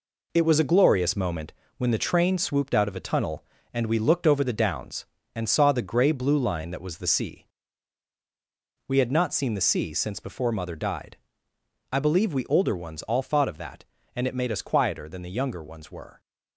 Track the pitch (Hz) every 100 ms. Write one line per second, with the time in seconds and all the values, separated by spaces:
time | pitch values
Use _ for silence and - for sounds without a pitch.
0 | _ _ _ 170 160 151 135 180 175 98
1 | 87 101 90 82 80 _ _ _ 123 110
2 | - 175 175 185 - 143 139 113 101 92
3 | - 147 95 78 _ _ _ 120 113 113
4 | 113 175 160 139 127 110 104 69 55 -
5 | - _ _ 117 113 - 143 127 92 117
6 | 139 139 127 147 117 82 82 80 90 82
7 | 90 - 92 - _ _ _ _ _ _
8 | _ _ _ _ _ _ _ _ - 135
9 | 120 147 175 - 131 104 - 190 90 76
10 | 110 101 - - 123 107 87 82 101 82
11 | - - _ _ _ _ _ _ _ 139
12 | 147 170 214 143 - 156 160 92 82 78
13 | - 120 - 147 127 78 80 - - _
14 | _ - 127 123 127 107 - 151 120 78
15 | 78 90 90 101 135 90 73 80 76 87
16 | - - _ _ _